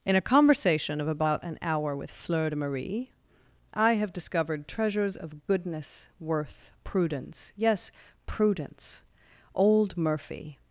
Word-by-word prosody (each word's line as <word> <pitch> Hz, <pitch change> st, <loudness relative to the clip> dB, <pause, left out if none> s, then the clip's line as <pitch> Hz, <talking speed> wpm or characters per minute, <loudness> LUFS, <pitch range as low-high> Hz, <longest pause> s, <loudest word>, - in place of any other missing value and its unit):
In 190 Hz, -1 st, +3 dB
a 190 Hz, -, +6 dB
conversation 190 Hz, -, +5 dB
of 150 Hz, -, -2 dB
about 155 Hz, -1 st, +1 dB
an 170 Hz, -2 st, -8 dB
hour 150 Hz, -3 st, -1 dB
with 140 Hz, -, -8 dB
Fleur 160 Hz, -2 st, -2 dB
de 150 Hz, -, -5 dB
Marie, 150 Hz, -, -4 dB, 0.6 s
I 225 Hz, +2 st, +5 dB
have 210 Hz, -3 st, 0 dB
discovered 160 Hz, -4 st, -2 dB
treasures 210 Hz, 0 st, -1 dB
of 150 Hz, -2 st, -13 dB
goodness, 175 Hz, -6 st, -3 dB
worth, 155 Hz, -2 st, -4 dB
prudence, 165 Hz, -8 st, -3 dB
yes, 220 Hz, -2 st, +2 dB, 0.4 s
prudence, 205 Hz, -9 st, -1 dB, 0.5 s
old 210 Hz, -1 st, +4 dB
Murphy. 155 Hz, -2 st, -3 dB
165 Hz, 130 wpm, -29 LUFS, 150-205 Hz, 0.6 s, a